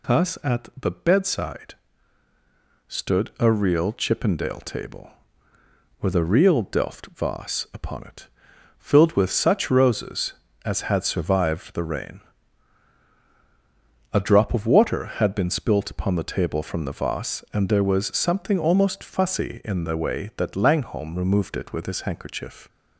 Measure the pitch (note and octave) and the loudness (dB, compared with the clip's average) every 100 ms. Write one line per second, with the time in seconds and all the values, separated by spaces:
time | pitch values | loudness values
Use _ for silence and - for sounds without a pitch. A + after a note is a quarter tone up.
0 | - B2 F3+ - C#3 A#2+ - - F#2 F2 | 2 2 2 -2 -2 -2 -4 -6 -6 -2
1 | - G3 F#3+ - D#2 - - - _ _ | 2 2 2 -4 -6 -8 -18 -20 _ _
2 | _ _ _ _ _ _ _ _ _ - | _ _ _ _ _ _ _ _ _ -10
3 | - F#2 A2 - A#2 A2 G2 E2+ F#2 - | 0 0 0 2 2 4 2 2 0 -4
4 | - - G#2+ D#2+ D#2 G1+ - - G1+ G1+ | -4 0 0 0 -2 -6 -8 -8 -8 -12
5 | G1+ _ _ _ _ _ _ _ _ _ | -18 _ _ _ _ _ _ _ _ _
6 | F#2+ F2+ E2 A2 F#3+ C#3+ G2 D2+ - - | 0 0 2 4 4 2 0 -2 -2 -8
7 | - - C#2+ G1+ - - - - - A#1+ | -20 -6 -6 -6 -8 -10 -10 -10 -8 -8
8 | - - - _ _ - _ _ - D3 | -12 -20 -20 _ _ -20 _ _ 4 6
9 | D#3+ - F#2+ - D#3+ G3+ - B2+ C3 A2 | 6 4 0 2 0 0 2 4 4 2
10 | - - - - _ _ A2+ G2 - G2 | -6 -8 -8 -10 _ _ -6 -4 0 -2
11 | - - F2 F#2+ E2+ E2 - - E2 D2+ | 0 -4 0 2 2 -2 -6 -8 -4 -6
12 | G1+ - _ _ _ _ _ _ _ _ | -8 -16 _ _ _ _ _ _ _ _
13 | _ _ _ _ _ _ _ _ _ _ | _ _ _ _ _ _ _ _ _ _
14 | _ G#2 - G2+ G#2+ A2+ G#2+ D#3+ - D#2 | _ -2 6 4 6 -2 4 4 4 0
15 | G#2+ - G#2 G2+ F2+ - - G#2 - - | -4 0 0 2 -2 -2 0 0 0 -4
16 | G2+ F2+ D#2 - F2 D#2 - E2+ C#2 C#2+ | 0 0 -2 -2 0 -2 -4 -6 -6 -2
17 | C2 A#1+ A2+ - - G#2+ F#2+ G#2 G2 F#2+ | -4 -2 -6 -10 -6 -2 2 2 4 0
18 | F#2+ - - F#3+ - G3 D#3 F#3+ G3 - | 0 -4 -2 -2 -2 0 2 4 2 0
19 | - - F#3 - C2+ - - F#2 E2 E2 | -6 -2 -2 -2 -4 -6 -4 -4 -2 -2
20 | D#2 B1+ G2 - F2 G2 A2+ D#3 - C2+ | -2 -4 -6 -4 -4 2 2 2 -2 -8
21 | D#2 F2 F#2 G2+ F#2+ C2 - D#2 F2 F#2 | -6 -2 2 2 0 -6 -6 -6 -6 -6
22 | - E2+ - - - - - _ _ | -6 -6 -10 -12 -12 -14 -20 _ _